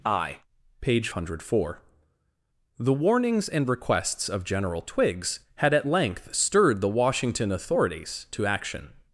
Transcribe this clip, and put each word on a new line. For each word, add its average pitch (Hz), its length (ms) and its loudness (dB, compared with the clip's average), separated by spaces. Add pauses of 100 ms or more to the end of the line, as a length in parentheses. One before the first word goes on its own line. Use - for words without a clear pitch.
I, 80 360 0 (400)
page 117 320 0
hundred 82 300 -6
four. 85 400 -2 (960)
The 123 160 2
warnings 220 540 2
and 143 220 0
requests - 580 0
of 98 160 -4
General 92 380 -2
Twiggs - 640 -2 (100)
had 147 180 2
at 143 140 2
length 147 480 -2
stirred 151 480 2
the 101 80 2
Washington 120 640 0
authorities 87 800 -2
to 107 140 -2
action. - 480 -4 (200)